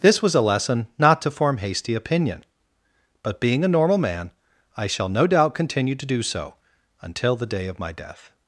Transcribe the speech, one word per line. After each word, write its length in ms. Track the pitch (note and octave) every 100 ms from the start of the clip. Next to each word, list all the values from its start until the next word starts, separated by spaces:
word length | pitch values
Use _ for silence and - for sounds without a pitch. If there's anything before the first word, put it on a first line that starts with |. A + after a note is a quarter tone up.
This 200 | - A2
was 140 | -
a 60 | D3+
lesson 460 | G#2+ G2+ - A#2+ A2 -
not 240 | D3+ D#3
to 100 | D3+
form 280 | - D3 B2+
hasty 340 | G2 F#2 -
opinion; 500 | A2+ - E3+ D3 E2+ - _ _ _ _ _ _ _
but 160 | A2 G2
being 240 | A#2+ B2+
a 40 | F#3
normal 300 | E3+ E3 G3+
man, 340 | A#2+ F2 F2 _ _ _ _
I 120 | - G#2
shall 220 | - F#2+
no 180 | G2+ F3+
doubt 280 | F3+ D#3
continue 400 | - E3 C#3+ C3
to 100 | C3+
do 180 | C3+ B2
so 320 | A2 F2+ C#2+ _ _ _ _ _
until 340 | F2 E2+ B2
the 100 | B2
day 220 | A#2 G2+ F#2
of 120 | F2+
my 120 | E2+
death. 400 | E2+ D2+ - - _